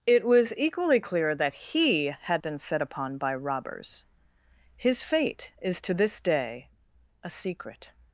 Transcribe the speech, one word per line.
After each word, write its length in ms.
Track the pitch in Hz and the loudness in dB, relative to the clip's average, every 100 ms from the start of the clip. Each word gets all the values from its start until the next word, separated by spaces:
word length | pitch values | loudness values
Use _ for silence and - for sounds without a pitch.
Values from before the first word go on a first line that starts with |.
| - | 4
It 180 | 240 | 4
was 260 | 240 240 226 - | 8 6 6 0
equally 420 | 302 349 349 247 | -2 0 2 2
clear 360 | - 175 156 | 2 0 2
that 180 | 151 147 | 2 0
he 540 | - - 311 320 165 143 143 | -2 -4 2 2 2 0 -6
had 220 | - 170 | -2 -2
been 160 | 156 147 | -2 -6
set 240 | - 156 | -2 -2
upon 360 | 143 - 135 139 | -2 -6 -8 -4
by 180 | 135 131 | -4 -2
robbers. 680 | 139 135 - - - - _ _ _ _ _ _ _ - | -4 -4 -6 -12 -12 -12 _ _ _ _ _ _ _ -2
His 260 | 247 247 | 0 0
fate 520 | - 311 294 - - _ | 0 0 0 -4 -16 _
is 180 | 190 180 | -6 -4
to 120 | - | -4
this 260 | 180 214 - | 0 0 0
day 500 | - 151 120 120 - _ _ _ _ _ | 0 0 0 -10 -18 _ _ _ _ _
a 80 | 175 | -10
secret. 640 | - 190 175 - - - _ _ | -6 -6 -8 -14 -14 -16 _ _